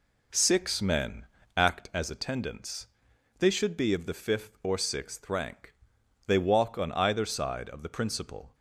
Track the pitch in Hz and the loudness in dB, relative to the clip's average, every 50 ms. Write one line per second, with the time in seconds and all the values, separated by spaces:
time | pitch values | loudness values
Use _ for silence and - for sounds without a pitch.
0 | _ _ _ _ _ _ - - - - 175 185 185 - - - 104 92 82 73 | _ _ _ _ _ _ 0 2 4 4 4 2 2 -2 -4 0 2 2 2 2
1 | 67 57 53 57 - _ _ _ _ _ _ 90 90 87 - - - - - 90 | 0 -2 -8 -12 -16 _ _ _ _ _ _ 4 4 4 4 0 -16 -6 -4 -4
2 | 80 - - - - - 135 131 101 76 57 - - - - - - _ _ _ | -4 -4 -6 -8 -6 -6 -4 -4 -4 -6 -8 -8 -12 -12 -12 -12 -14 _ _ _
3 | _ _ _ _ _ _ _ _ 180 190 190 - 208 208 170 - 131 110 98 87 | _ _ _ _ _ _ _ _ 2 2 4 4 -2 -2 0 0 2 2 2 2
4 | 85 90 87 - - - 107 90 - - _ _ - 95 95 92 - - - 69 | 0 -6 -8 -6 0 0 0 0 -2 -12 _ _ -2 -2 0 0 -2 -2 -4 -6
5 | - - - - - - 95 92 78 58 - _ - - _ _ - _ _ _ | -8 -8 -14 -16 -6 -4 -4 -2 -2 -4 -10 _ -20 -20 _ _ -20 _ _ _
6 | _ _ _ _ _ - 98 95 90 92 104 110 113 110 - - 92 80 - - | _ _ _ _ _ 4 4 4 6 6 6 6 4 2 0 -4 -4 -2 0 2
7 | 95 101 107 107 107 - - - 71 65 64 62 62 - 64 73 76 - - - | 2 2 2 0 -2 -4 -2 -4 -2 -4 -4 -6 -8 -12 -12 -12 -12 -10 -4 -4
8 | 117 107 - - 90 - - 50 - - _ _ | -4 -4 -4 -6 -8 -10 -12 -16 -16 -18 _ _